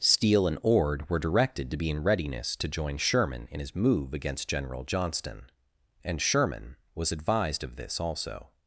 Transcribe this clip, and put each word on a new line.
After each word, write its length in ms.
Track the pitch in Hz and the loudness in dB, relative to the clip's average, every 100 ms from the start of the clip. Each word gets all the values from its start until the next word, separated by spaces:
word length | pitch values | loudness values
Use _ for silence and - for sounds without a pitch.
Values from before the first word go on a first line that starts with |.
Steele 440 | - - 110 104 90 | 4 4 6 6 4
and 100 | 80 | 2
Ord 440 | - 113 76 71 73 | 4 4 4 0 0
were 80 | 85 | 0
directed 500 | 82 95 135 - 64 | 2 2 2 0 -4
to 80 | 73 | -2
be 140 | 80 | -2
in 120 | 76 | 0
readiness 540 | 82 104 73 60 - - | 2 2 0 -4 -6 -6
to 140 | 76 | -6
join 260 | 80 76 71 | -4 -4 -2
Sherman 540 | - 127 85 62 57 | 2 2 2 -2 -8
in 80 | 78 | -8
his 160 | 69 | -6
move 400 | 87 120 95 67 | 0 4 2 0
against 340 | 71 69 67 - | -4 -4 -4 -4
General 360 | 73 65 64 | -4 -4 -8
Johnston, 640 | 64 92 90 - - 52 - _ _ _ _ _ | -4 -2 -2 -4 -8 -12 -18 _ _ _ _ _
and 180 | 85 80 | -6 -2
Sherman 540 | - 139 120 57 58 - _ | 2 2 2 -2 -12 -18 _
was 180 | - 82 | -6 -4
advised 520 | 80 76 110 85 78 | -2 0 0 0 -2
of 100 | 65 | -8
this 260 | 60 58 - | -10 -10 -4
also. 500 | 85 78 - 52 - _ | -4 -4 -8 -10 -14 _